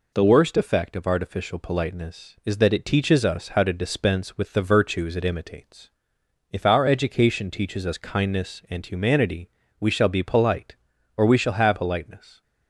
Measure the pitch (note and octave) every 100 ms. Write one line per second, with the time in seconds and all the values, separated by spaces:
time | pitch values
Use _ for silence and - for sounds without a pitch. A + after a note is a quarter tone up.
0 | _ - G2+ B2+ E3 - - F#2+ F2 -
1 | F#2 F2+ E2+ G2 - E2+ - F2 E2 F2+
2 | E2 - - _ - G#2 G#2+ G2+ - D3
3 | - D3+ G#2+ F2+ - - F#2+ F2 F2+ -
4 | G2+ F#2+ F#2 - G2+ G#2+ F#2 G#2 G2+ -
5 | E2 F2 F2+ E2+ - - _ - - _
6 | _ _ _ _ _ - G#2 A#2+ C3+ C#3
7 | C#3 - A#2+ - G2 - G2 G2 F#2 D#2+
8 | - G2+ G2 F#2+ F#2 - _ F2+ - F2+
9 | G#2 D3 G2+ E2+ F2 _ _ _ G#2+ -
10 | G#2 F#2+ F#2 A#2 A#2 F#2+ - - _ _
11 | _ - A2 B2 B2 G#2 A2 G2+ F2 F2
12 | - - - _ _ _